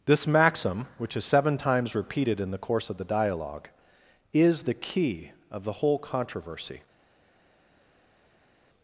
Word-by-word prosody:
This 145 0 +5
maxim, 155 - +4
which 115 -3 -7
is 110 - -3
seven 145 0 +4
times 125 -5 0
repeated 110 0 -1
in 95 -1 -4
the 95 - -6
course 115 +2 -2
of 105 -3 -8
the 95 - -7
dialogue, 90 -8 -3 0.6
is 165 +1 +5
the 120 -5 -2
key - - -3 0.2
of 105 -1 -10
the 105 - -4
whole 145 +5 +1
controversy. 130 -4 -7
120 Hz, 135 wpm, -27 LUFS, 105-145 Hz, 0.6 s, This